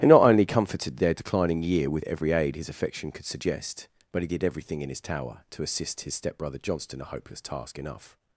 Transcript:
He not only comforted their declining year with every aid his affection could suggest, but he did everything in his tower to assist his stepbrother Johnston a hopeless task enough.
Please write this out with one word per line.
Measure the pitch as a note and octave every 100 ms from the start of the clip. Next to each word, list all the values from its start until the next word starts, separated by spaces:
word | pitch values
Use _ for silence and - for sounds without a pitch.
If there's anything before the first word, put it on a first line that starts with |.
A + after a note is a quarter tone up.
He | C#3+
not | D#3
only | A#2+ G#2+ G2
comforted | A#2+ G2+ - - B1+
their | F2
declining | D#2+ - G2 E2+ E2+
year | E2+ F2 C#2+
with | D2+
every | - D#2 D#2
aid | E2 D2
his | C#2+ E2
affection | - - - D2+
could | -
suggest, | - C#2+ F2+ D2 - - - _ _
but | F2
he | E2+
did | E2+
everything | F2+ D#2 - D#2
in | C#2
his | C2
tower | - D2 B1 - _
to | -
assist | D2+ - D#2+ -
his | C#2+
stepbrother | - E2+ - D2+ C2+
Johnston | - D#2+ - C2+
a |
hopeless | C2+ C2+ - -
task | - C#2+ A#1 -
enough. | D2 C2 - _ _